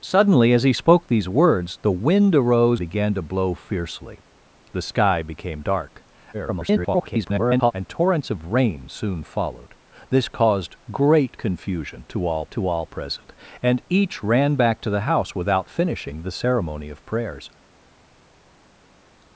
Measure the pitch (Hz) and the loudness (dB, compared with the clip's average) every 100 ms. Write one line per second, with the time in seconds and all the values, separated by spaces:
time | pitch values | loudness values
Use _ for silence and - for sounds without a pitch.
0 | - 185 202 151 117 120 131 123 - 170 | 0 2 6 6 6 6 4 2 4 4
1 | - 113 92 107 175 101 87 - 107 90 | 4 0 2 2 4 4 -2 -2 0 0
2 | 120 202 202 160 120 120 120 120 87 104 | 2 4 4 4 4 4 4 2 -2 0
3 | 104 98 80 92 95 87 - 95 87 - | 0 -2 -2 -2 0 -2 -4 -6 -4 -10
4 | 117 107 _ _ _ _ _ 92 - - | -14 -18 _ _ _ _ _ -8 -4 0
5 | 104 87 80 78 90 76 76 98 69 - | 2 0 -4 -10 -8 -6 -4 -4 -6 -18
6 | _ _ - 214 - 190 196 208 175 185 | _ _ -12 -8 -6 -4 0 0 0 -2
7 | - - 95 101 120 127 120 95 95 - | -2 -6 -2 -2 0 2 0 -2 -10 -2
8 | 180 170 - 95 82 117 123 73 65 - | 0 0 -2 -8 -2 0 0 -2 -12 -6
9 | 107 87 78 - 85 62 - - _ - | -4 -4 -6 -6 -6 -6 -20 -20 _ -20
10 | - 131 - - 113 101 87 - - 107 | 0 0 0 2 2 2 -4 -14 -10 0
11 | 143 156 131 - 113 90 - 87 73 - | 4 4 2 -4 -4 -4 -4 -4 -6 -12
12 | - 104 87 80 78 - 95 85 78 - | -8 -4 -2 -2 -4 -4 -2 -2 -4 -8
13 | 71 - - - - - 123 123 _ 190 | -8 -10 -12 -20 -20 -4 0 0 _ 0
14 | 196 - 104 120 143 143 117 110 113 101 | 0 -2 0 2 2 2 0 0 -2 -2
15 | 117 156 101 98 90 95 - - 185 113 | 0 -2 -2 -4 0 0 -2 -4 -2 -4
16 | - 76 87 - 123 127 82 76 73 71 | -8 -8 -8 -4 -2 0 -2 -6 -10 -14
17 | - 113 110 71 - _ _ _ _ _ | -6 -6 -4 -10 -16 _ _ _ _ _
18 | _ _ _ _ _ _ _ _ _ _ | _ _ _ _ _ _ _ _ _ _
19 | _ _ _ | _ _ _